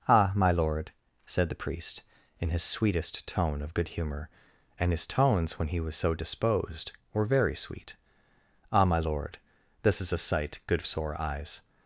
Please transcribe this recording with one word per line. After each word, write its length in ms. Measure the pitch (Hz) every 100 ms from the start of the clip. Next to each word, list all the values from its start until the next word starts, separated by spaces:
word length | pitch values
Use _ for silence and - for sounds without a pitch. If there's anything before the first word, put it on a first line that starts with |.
| -
"Ah, 240 | 113 98
my 180 | 101 92
Lord," 400 | 85 78 78 76 _ _ _ -
said 220 | - 85
the 60 |
priest 460 | - - 76 - - _ _ _ _
in 100 | 80
his 140 | 85
sweetest 640 | - - 110 87 - - -
tone 340 | - 82 73
of 140 | 76
good 140 | 87 82
humour, 400 | - 80 73 73 _ _ _ _ -
and 120 | 87
his 140 | 82
tones 540 | - - 139 98 82 -
when 80 | 78
he 120 | 85
was 160 | 80
so 200 | - 85
disposed 760 | 82 - - 113 104 - 80 - - _
were 120 | 107
very 300 | 107 135 95
sweet, 400 | 73 - - - - _ _ _ _ _ _ _
"Ah, 120 | 104
my 160 | 92 82
Lord, 380 | 80 73 73 - _ _ _ _
this 180 | 110 -
is 100 | 90
a 60 | 87
sight 420 | - 82 76 -
good 160 | - 85
sore 360 | - - 78 78
eyes. 400 | 78 71 73 - _ _